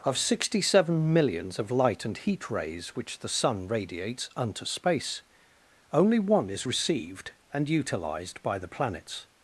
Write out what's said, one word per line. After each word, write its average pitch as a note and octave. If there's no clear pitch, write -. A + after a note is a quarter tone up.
Of C3+
sixty -
seven E3
millions F#2+
of G#2+
light B2
and G#2+
heat -
rays E2
which -
the -
sun G2
radiates G2+
unto A#2
space, -
only G3+
one F#3+
is G2
received F#2+
and C#3+
utilized F#2
by G2+
the F2+
planets. -